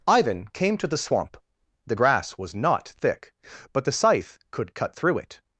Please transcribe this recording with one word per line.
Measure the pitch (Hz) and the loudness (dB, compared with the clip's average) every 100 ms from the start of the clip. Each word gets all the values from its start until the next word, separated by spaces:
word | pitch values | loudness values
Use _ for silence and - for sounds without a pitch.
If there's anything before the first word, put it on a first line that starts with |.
| - | 4
Ivan | 240 139 92 104 | 4 2 -4 -8
came | - 190 214 | -4 -2 0
to | 165 | -2
the | 151 | -4
swamp. | - 117 73 - _ _ _ _ | 0 0 0 -12 _ _ _ _
The | - | -6
grass | 110 127 123 - - | 2 4 4 -2 -12
was | 92 | -10
not | 101 156 127 - | -2 0 0 -4
thick, | _ 131 - - _ - - - | _ -2 -2 -10 _ -20 -20 -6
but | 135 | -4
the | 135 | -2
scythe | - 220 143 - - _ | 2 2 2 -2 -20 _
could | - 110 | -10 -8
cut | - 110 | -6 -6
through | - 170 135 | -2 0 0
it. | - - _ | -6 -20 _